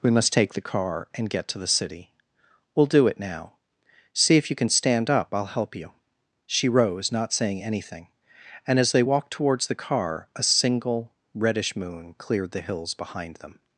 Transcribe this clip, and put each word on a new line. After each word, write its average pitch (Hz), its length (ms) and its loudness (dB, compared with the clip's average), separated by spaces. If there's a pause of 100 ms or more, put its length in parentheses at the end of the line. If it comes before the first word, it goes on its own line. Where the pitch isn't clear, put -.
We 123 100 4
must 117 220 2
take 107 200 2
the 98 80 -4
car 90 520 -4
and 113 160 -4
get 90 200 -4
to - 100 -10
the 92 80 -6
city. 87 460 -4 (640)
We'll 151 100 6
do 143 220 6
it - 120 0
now. 85 340 -10 (600)
See - 240 4
if 147 120 2
you 143 60 -2
can 117 140 0
stand 117 400 2
up 131 240 0
I'll 101 120 -2
help 107 300 -4
you." 80 160 -12 (540)
She - 220 0
rose, 107 440 2
not 113 200 -2
saying 98 320 -2
anything, 95 460 -6 (580)
and 131 120 4
as 123 120 2
they 127 120 6
walked 135 300 2
towards 139 360 0
the 127 80 -4
car 87 600 -4
a 101 80 -6
single, 120 720 0 (220)
reddish 107 420 0
moon 85 380 -8
cleared 98 380 -2
the 95 80 -4
hills 85 340 -6
behind 82 420 -10
them. - 220 -18 (180)